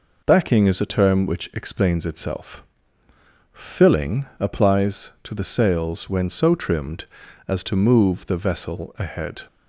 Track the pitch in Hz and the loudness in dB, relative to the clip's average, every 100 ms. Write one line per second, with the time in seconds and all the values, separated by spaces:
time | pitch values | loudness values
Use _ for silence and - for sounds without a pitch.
0 | _ _ - 180 - 113 101 95 104 - | _ _ 2 2 4 4 4 2 -2 2
1 | 98 95 95 85 - - - - 95 85 | 4 4 0 -4 -6 -10 -10 -2 0 0
2 | 82 - - - - - _ _ _ _ | -4 -6 -8 -8 -12 -20 _ _ _ _
3 | _ _ _ _ _ - - - 180 90 | _ _ _ _ _ -20 -18 4 4 4
4 | 71 117 139 _ 101 - 101 98 101 - | 0 -4 -6 _ -6 2 4 4 0 -4
5 | - _ - 104 95 - 107 87 82 82 | -12 _ -10 -6 -2 0 2 2 -2 -6
6 | - 95 90 - 160 170 - 82 69 82 | -4 -2 -2 0 2 2 0 -2 -4 -10
7 | - - - - - 92 - 95 107 123 | -14 -20 -20 -16 -6 -4 -2 0 4 4
8 | 98 90 - 90 95 87 - 85 - - | 4 0 -4 -4 -2 -4 -6 -10 -12 -8
9 | 95 - 80 82 - _ | -8 -6 -10 -10 -18 _